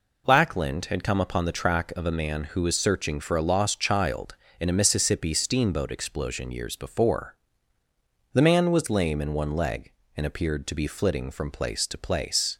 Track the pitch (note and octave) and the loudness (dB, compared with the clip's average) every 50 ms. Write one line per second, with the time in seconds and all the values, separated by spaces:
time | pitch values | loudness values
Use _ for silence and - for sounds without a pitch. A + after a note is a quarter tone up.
0 | _ _ _ _ _ - C3 C#3+ E3 - - F#2 D#2 C#2 C#2 E2+ - - F#2 F#2 | _ _ _ _ _ 6 6 6 6 4 0 -2 0 0 -2 -4 -4 -2 -4 -2
1 | - - G2+ G2 F2+ - - F#2+ E2+ E2+ D#2+ - - F2+ E2+ E2+ E2+ - - F2+ | 0 2 2 2 0 0 0 0 0 0 -2 0 0 2 2 0 -2 -4 -6 -4
2 | E2 E2+ E2 D#2+ D#2 D2+ D2+ D2+ D2+ D#2 - F#2+ F2 E2+ - - - G#2+ F#2 - | -2 -2 0 0 -2 -2 -2 -4 -6 -4 -2 0 0 0 0 2 2 2 2 2
3 | - - D2+ D2 - - F2+ D#2+ D#2 E2+ F2+ G2 G#2 G2+ - - - - G#2 G2+ | -2 -4 -4 -6 -4 -2 -2 0 2 2 2 2 2 0 -2 -4 0 0 2 2
4 | F#2+ D2 A#1 - G1+ - - _ _ _ _ _ E2+ F2+ F2 F#2+ G#2 - - G#2 | 2 0 -2 -4 -8 -12 -16 _ _ _ _ _ -2 0 2 4 4 4 2 2
5 | - - G#2+ - - D#2+ D#2 - - - B2 B2+ B2 G2+ D#2 D2+ C#2 B1 B1+ - | 2 0 0 0 0 -2 -2 -2 -2 0 0 2 2 2 0 0 -2 -4 -6 -8
6 | - - - D#2 C2+ B1 B1+ - C2 B1 B1 B1 A#1+ A1+ - _ B1+ C2+ - - | -10 -8 -6 -6 -4 -4 -6 -6 -8 -8 -6 -8 -8 -8 -8 _ -12 -8 0 2
7 | A#2 A2+ E2 - - - _ _ _ _ _ _ _ _ _ _ _ _ _ _ | 2 2 2 0 -4 -10 _ _ _ _ _ _ _ _ _ _ _ _ _ _
8 | _ _ _ _ _ _ - B2+ D3+ E3 E3+ F3 F3 F3 E3+ E3 D3+ - G#2+ G2+ | _ _ _ _ _ _ 2 4 6 6 6 6 4 4 2 2 2 2 2 2
9 | F2 D#2+ D2+ D2 D2 D2 D2+ D2+ D2+ D2 D2 D#2+ E2+ - A1+ A1+ - - _ _ | 2 2 0 0 -2 -2 -2 -2 -2 -2 0 0 -2 -2 -2 -6 -10 -16 _ _
10 | _ _ _ - D2+ D2+ - - E2+ D#2+ D2+ D2 C#2 - D2+ D2+ D2+ C#2+ - - | _ _ _ -4 -4 -4 -2 -2 -2 -2 -2 -2 -4 -6 -4 -4 -4 -4 -2 0
11 | G#2+ F#2+ D2 C2 B1+ C2+ - - D#2 C#2+ - - B1+ A#1 G#1 - - - - - | 0 0 0 0 -6 -8 -6 -6 -6 -6 -4 -6 -6 -6 -4 -4 -6 -6 -6 -12
12 | - - F#2 D2+ - - - - - - - | -4 -4 -2 -2 -2 -2 -2 -2 -2 -2 -4